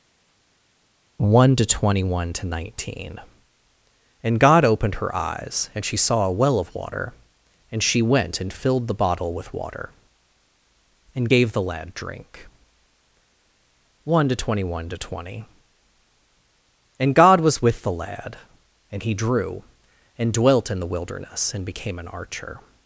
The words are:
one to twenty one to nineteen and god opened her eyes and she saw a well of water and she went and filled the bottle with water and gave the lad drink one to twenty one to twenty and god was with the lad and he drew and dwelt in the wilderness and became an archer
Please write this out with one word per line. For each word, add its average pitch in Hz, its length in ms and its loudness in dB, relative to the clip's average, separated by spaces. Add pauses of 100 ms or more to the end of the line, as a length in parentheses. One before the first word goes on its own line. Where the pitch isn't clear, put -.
(1200)
one 123 360 8
to 117 100 2
twenty 98 440 0
one 85 220 -4
to - 140 -8
nineteen - 760 -10 (1000)
and 113 180 0
god 151 240 6
opened 110 300 2
her 95 200 -6
eyes - 600 -6
and 104 100 -6
she - 100 -6
saw 107 300 2
a 95 60 0
well 117 280 2
of 87 140 -4
water - 400 -8 (580)
and 113 120 -4
she - 180 2
went 113 400 0
and 95 100 -4
filled 131 360 -2
the 110 80 -2
bottle 87 400 -2
with 92 180 -10
water - 380 -10 (1200)
and 120 140 -2
gave 123 240 4
the 110 100 -2
lad 87 320 -6
drink - 540 -14 (1600)
one 151 240 2
to 127 60 2
twenty 101 380 -2
one 82 180 -8
to 85 80 -10
twenty 95 500 -12 (1500)
and 131 160 2
god 175 260 8
was 156 220 2
with 117 180 2
the 98 120 -4
lad 92 440 -10 (540)
and 104 100 -8
he 110 140 -2
drew 101 500 -2 (540)
and 117 160 0
dwelt 120 340 4
in 95 120 -4
the 85 60 -4
wilderness 90 680 -6
and 95 100 -6
became 90 340 -8
an 85 100 -12
archer - 520 -12 (240)